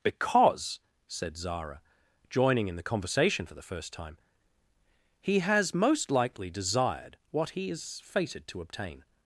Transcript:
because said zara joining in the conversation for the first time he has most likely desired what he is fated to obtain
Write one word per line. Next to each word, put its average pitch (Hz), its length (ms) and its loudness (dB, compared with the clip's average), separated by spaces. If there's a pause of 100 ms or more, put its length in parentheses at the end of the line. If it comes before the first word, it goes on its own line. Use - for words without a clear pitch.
because - 760 4 (280)
said 82 300 -8
zara 82 440 -6 (480)
joining 127 380 2
in 87 80 -6
the 87 80 -10
conversation 117 640 0
for - 100 -18
the - 60 -14
first - 320 -10
time 80 240 -12 (1040)
he 196 180 2
has 190 340 2
most 254 360 2
likely 120 400 0
desired 95 680 0 (140)
what 151 200 -2
he 190 180 -6
is - 340 -10
fated - 440 -4
to 90 140 -10
obtain 82 420 -10 (220)